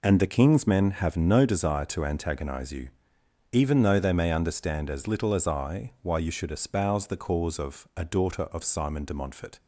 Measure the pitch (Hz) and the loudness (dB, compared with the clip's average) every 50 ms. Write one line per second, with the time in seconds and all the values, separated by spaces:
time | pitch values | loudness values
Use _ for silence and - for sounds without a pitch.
0 | - 101 98 90 95 92 - - 123 147 156 143 - 110 98 95 98 101 98 - | 6 4 6 6 4 2 4 4 6 6 6 4 4 4 4 4 4 2 0 0
1 | 95 82 - 87 82 87 104 123 139 120 104 82 - 80 76 73 73 - - 87 | -2 -2 0 2 2 4 6 4 4 4 2 0 0 -2 -2 -2 -4 -4 -4 -4
2 | 76 73 76 73 - 80 73 71 76 71 65 65 65 65 69 67 64 64 _ _ | -2 -2 -4 -4 -4 -6 -6 -4 -6 -8 -6 -8 -8 -10 -10 -12 -12 -14 _ _
3 | _ _ _ _ _ _ _ _ _ _ - 123 139 131 147 139 113 101 98 101 | _ _ _ _ _ _ _ _ _ _ 2 2 4 4 4 4 6 6 4 4
4 | 90 95 90 87 85 85 80 82 82 82 - - - 85 78 76 76 67 71 69 | 4 2 2 2 2 2 2 0 0 -2 -4 -4 -4 -4 -4 -4 -4 -6 -6 -6
5 | - 104 107 101 117 107 104 92 80 87 76 71 69 69 85 104 117 123 - _ | -4 -4 -4 -2 0 0 0 0 0 -2 -2 -2 -4 -6 -8 -8 -10 -12 -16 _
6 | - 90 85 80 82 82 - - 95 80 78 - - - - 98 101 101 101 104 | -4 -2 -2 0 0 -2 -4 -6 -6 -8 -6 -10 -10 -4 -2 -2 0 0 0 -2
7 | 98 - 98 90 - - 90 85 85 82 78 - 73 69 - - - _ _ - | -2 -6 -8 -8 -4 -2 0 0 0 -2 -2 -4 -8 -8 -8 -14 -20 _ _ -8
8 | 82 80 - 92 92 92 - - 82 - - 85 - - - - 76 73 76 76 | -8 -2 0 0 0 0 -2 -4 -8 -6 -6 -8 -8 -6 -4 -4 -4 -2 -4 -4
9 | 73 71 73 71 67 67 - - - - - - _ | -6 -6 -6 -6 -6 -8 -10 -14 -16 -16 -16 -20 _